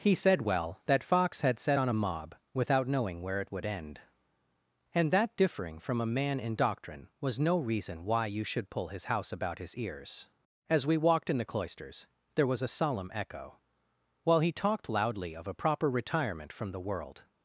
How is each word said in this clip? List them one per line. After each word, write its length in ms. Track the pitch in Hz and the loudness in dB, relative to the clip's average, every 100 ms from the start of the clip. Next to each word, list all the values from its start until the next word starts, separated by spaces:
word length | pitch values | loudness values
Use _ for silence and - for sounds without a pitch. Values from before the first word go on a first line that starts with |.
He 140 | 208 | 4
said 260 | 190 190 180 | 6 6 4
well, 380 | 104 90 82 87 - | 2 0 0 -4 2
that 160 | 139 | 2
'Fox 380 | - 180 180 - | 4 2 2 2
had 180 | 139 120 | 0 2
set 200 | - 139 | 2 2
on 120 | 131 | 4
a 40 | |
mob, 440 | 110 101 82 78 - _ | 2 0 -2 -8 -16 _
without 340 | 131 123 135 127 | -2 2 2 2
knowing 340 | 139 107 85 | 0 0 -4
where 200 | 90 98 | -4 -2
it 120 | 98 | -2
would 140 | 95 98 | -4 -4
end; 340 | 98 78 76 - _ _ _ _ _ _ _ _ | -6 -8 -12 -20 _ _ _ _ _ _ _ _
and 160 | 175 160 | 0 4
that 260 | 185 226 - | 2 0 2
differing 440 | 190 - 85 80 | 2 2 -6 -6
from 200 | - 120 | -4 -2
a 60 | 113 | 0
man 340 | 120 143 135 | 0 0 -2
in 140 | 113 | -2
doctrine 540 | 110 123 98 - 73 - _ | 0 0 0 -10 -14 -16 _
was 200 | 139 117 | -4 0
no 180 | 156 180 | 2 2
reason 480 | 120 110 - 82 90 | 0 -2 -2 -8 -2
why 220 | 113 110 | 0 0
you 160 | 104 | -2
should 260 | 107 123 98 | -2 -4 -4
pull 200 | 117 85 | -4 -4
his 160 | 95 - | -8 -2
house 260 | 113 - | -2 -2
about 260 | 92 92 85 | -4 -4 -4
his 180 | 87 - | -8 -6
ears'. 520 | 104 73 69 - - _ _ _ _ | -6 -6 -10 -12 -14 _ _ _ _
As 180 | 160 135 | 2 4
we 120 | 160 | 4
walked 320 | 160 165 - | 4 4 2
in 80 | 135 | -2
the 80 | 107 | 0
cloisters, 600 | 110 85 - 67 - - _ _ | -2 -4 -8 -10 -12 -14 _ _
there 120 | - 135 | 0 2
was 160 | 123 | 2
a 60 | 127 | -2
solemn 420 | - 156 113 92 | 0 0 0 -4
echo, 440 | 107 98 71 67 - _ _ _ _ _ _ | -6 -6 -8 -12 -18 _ _ _ _ _ _
while 160 | - 165 | 2 4
he 120 | 165 | 4
talked 380 | - 202 214 - | 0 -2 -2 0
loudly 440 | 107 110 107 87 | 0 0 -2 -6
of 140 | 80 92 | -6 -8
a 60 | |
proper 360 | 90 160 151 151 | -2 0 2 2
retirement 600 | 123 - 165 123 82 73 | 0 0 -2 0 -4 -10
from 200 | - 104 | -8 -6
the 80 | 92 | -4
world. 440 | 92 92 71 - _ _ | -4 -4 -6 -14 _ _